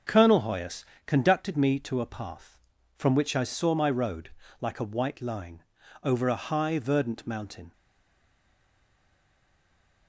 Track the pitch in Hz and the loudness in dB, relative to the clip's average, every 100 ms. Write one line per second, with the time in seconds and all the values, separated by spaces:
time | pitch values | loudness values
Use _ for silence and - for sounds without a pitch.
0 | - 220 226 202 110 95 87 - - - | 4 6 8 6 2 -4 -6 -10 -16 -20
1 | - 143 127 190 - 147 139 135 - 127 | 0 4 4 2 0 0 2 0 -2 -4
2 | 117 - 95 82 - _ _ _ _ _ | -4 -8 -12 -12 -18 _ _ _ _ _
3 | 143 131 147 135 127 - 170 160 151 123 | 2 2 2 -2 -2 -2 0 2 0 0
4 | 117 82 82 - - - 117 - 110 110 | -2 -4 -12 -20 -20 -8 -8 -6 -6 -2
5 | 131 - 120 110 85 85 _ _ - - | -4 -4 -8 -8 -10 -16 _ _ -20 -8
6 | 147 123 127 113 - 151 156 160 120 143 | -2 0 0 -2 -2 -2 0 -2 0 0
7 | 120 113 - 110 104 - 85 _ _ _ | 0 -4 -6 -6 -8 -14 -18 _ _ _
8 | _ _ _ _ _ _ _ _ _ _ | _ _ _ _ _ _ _ _ _ _
9 | _ _ _ _ _ _ _ _ _ _ | _ _ _ _ _ _ _ _ _ _